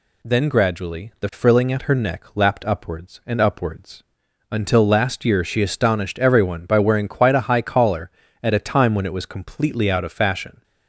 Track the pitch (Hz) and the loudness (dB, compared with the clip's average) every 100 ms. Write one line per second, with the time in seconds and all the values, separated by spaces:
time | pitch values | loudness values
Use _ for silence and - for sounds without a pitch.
0 | _ _ 117 120 147 120 95 87 87 82 | _ _ -2 -2 2 2 0 -2 -8 -8
1 | 104 _ 101 - 123 120 127 131 - 131 | -12 _ -10 0 4 4 2 -4 -2 -2
2 | 101 82 - 101 101 - 107 104 - 82 | -2 -6 -10 0 0 0 -4 -4 -6 -12
3 | 90 - - 120 107 - 82 82 - - | -12 -20 -6 0 0 0 -8 -8 -20 -20
4 | _ _ _ _ _ 110 101 117 104 107 | _ _ _ _ _ -6 2 2 4 2
5 | 123 - 120 95 85 110 98 - 113 107 | 0 -4 0 0 0 -2 -4 0 0 0
6 | 95 - 127 127 92 85 87 107 104 107 | -4 0 4 4 2 -4 0 2 4 0
7 | 104 - 127 135 120 123 - 127 117 85 | -2 2 2 2 0 -2 0 0 2 0
8 | 98 _ _ _ 113 104 - 139 120 104 | -10 _ _ _ -2 -2 -2 0 2 0
9 | 95 92 - 98 - - 151 113 101 92 | -2 -6 -8 -12 -14 -6 -4 -2 0 0
10 | 87 - 104 95 - - _ _ | -4 -2 -2 -2 -10 -18 _ _